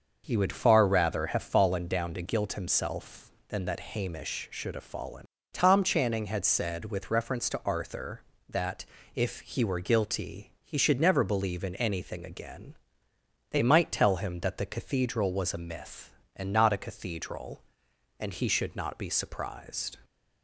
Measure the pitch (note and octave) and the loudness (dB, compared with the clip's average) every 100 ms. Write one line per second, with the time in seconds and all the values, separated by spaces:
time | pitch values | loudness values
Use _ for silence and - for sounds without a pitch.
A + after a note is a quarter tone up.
0 | _ _ - A2+ F#2+ - B2 A2 G2+ F#2+ | _ _ -2 0 0 4 6 8 8 6
1 | E2+ D#2+ D#2+ A#2 - G#2+ G#2 F2+ E2+ F2+ | 4 2 -2 -2 2 4 4 2 -2 -2
2 | F2 F2 F2 A2 G#2 - F2+ - E2 E2 | -2 -6 -2 -2 -2 -4 -2 -2 -2 -4
3 | - - - _ _ G#2 F#2 F2 - A2 | -8 -20 -20 _ _ -4 -2 -4 -6 -4
4 | F#2+ D#2 D2+ - - - G#2 E2+ - - | -4 -4 -6 -8 -10 -8 -6 -8 -8 -8
5 | C2 - - _ _ - F#3 G3+ F#3 D#3+ | -8 -10 -16 _ _ 2 6 6 4 2
6 | B2 A2+ G#2 G#2 - - F2 E2+ G#2 G2+ | 2 0 -2 -2 0 0 -2 -4 -4 -6
7 | - A2+ - B2 - - - E2+ E2+ - | 0 0 0 -4 -2 -2 -2 -2 -4 -8
8 | C2+ - - _ - F#2+ F#2 - - - | -8 -10 -14 _ -6 -2 -2 -6 -14 -18
9 | - - A#2+ - - - G#2+ F2+ F2+ A2+ | -10 -2 -2 -4 -6 -2 0 0 2 2
10 | G#2+ - E2+ F#2 - _ _ D3 - C3+ | 2 -4 -6 -10 -14 _ _ 0 2 4
11 | E3 D#3+ G2 G2+ F#2+ F2 F#2 F2+ A2+ F#2+ | 4 4 4 2 0 -2 -4 -2 0 0
12 | - F2+ F2 F2+ C#2 C#2 C3 - _ _ | -4 -8 -8 -10 -12 -12 -14 -16 _ _
13 | _ _ _ _ _ D3 A#2+ D#3 - - | _ _ _ _ _ 0 6 6 4 4
14 | A2 F#2 F#2+ F2 F#2 - G2+ - - C3+ | 4 4 -2 -2 -2 -2 -4 -4 -2 0
15 | B2+ A#2 G2 F#2 F2+ E2+ E2+ D#2 - - | 0 2 0 0 -2 -4 -6 -8 -10 -14
16 | - - _ - F#2+ G#2+ A2 G2+ - - | -18 -20 _ -6 0 6 6 4 -2 -8
17 | F#2 E2 - - - C#3 _ _ _ _ | -6 -6 -6 -8 -8 -12 _ _ _ _
18 | _ _ G#2 - A#2 - F#2+ F#2 D#2+ - | _ _ -8 -2 0 0 -2 -4 -6 -6
19 | F#2 - - - C#2+ - - - - - | -4 -4 -4 -6 -6 -8 -10 -8 -8 -10
20 | - _ _ _ | -20 _ _ _